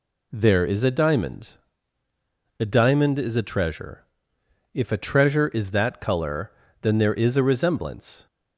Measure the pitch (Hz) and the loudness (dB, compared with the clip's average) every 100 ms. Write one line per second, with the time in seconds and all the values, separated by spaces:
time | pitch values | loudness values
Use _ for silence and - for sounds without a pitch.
0 | _ _ _ 110 107 95 85 101 131 131 | _ _ _ 2 4 4 2 0 0 2
1 | 156 143 71 53 113 - _ _ _ _ | 2 2 -2 -8 -18 -20 _ _ _ _
2 | _ _ _ _ _ _ 110 117 120 143 | _ _ _ _ _ _ 0 2 4 4
3 | 143 139 120 117 107 101 82 78 - - | 2 0 -2 -4 -4 -2 -2 -4 -14 -16
4 | _ _ _ _ _ _ _ - 120 104 | _ _ _ _ _ _ _ -6 -4 -4
5 | - 139 143 147 147 113 98 101 117 - | 0 2 2 2 -2 -2 -2 -2 -2 -4
6 | - 90 78 73 95 _ _ _ 110 107 | -4 -2 -2 -6 -10 _ _ _ 0 2
7 | 107 107 117 135 131 123 170 156 76 58 | 2 2 0 2 0 0 0 -2 -6 -10
8 | - - _ _ _ | -16 -20 _ _ _